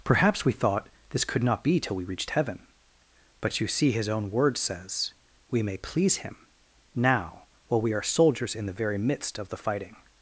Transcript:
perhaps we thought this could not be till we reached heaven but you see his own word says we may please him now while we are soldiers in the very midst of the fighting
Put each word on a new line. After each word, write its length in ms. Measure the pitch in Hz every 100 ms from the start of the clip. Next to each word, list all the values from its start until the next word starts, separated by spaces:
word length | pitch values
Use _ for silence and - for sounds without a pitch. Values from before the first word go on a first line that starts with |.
perhaps 420 | - 120 196 -
we 60 | 131
thought 380 | - 110 101 - _ _
this 160 | 123
could 180 | - -
not 200 | 123 110
be 160 | 143 175
till 160 | -
we 80 | 92
reached 280 | 92 92 -
heaven 360 | - 135 - - _ _ _ _ _ _ _
but 200 | 107 -
you 80 | 110
see 240 | - 147
his 180 | 113 104
own 220 | 110 101
word 260 | 110 143 120
says 560 | - 90 92 - - - _ _ _
we 120 | 120
may 160 | 104 95
please 400 | - 160 190 -
him 300 | - - - _ _ _ _
now 480 | 123 127 123 85 - - _ _
while 140 | 117
we 120 | 113
are 100 | 107
soldiers 520 | - - 165 123 117
in 120 | 110
the 80 | 101
very 240 | 92 107 101
midst 400 | 113 147 - -
of 100 | 101
the 80 | -
fighting 400 | - 101 92 - _ _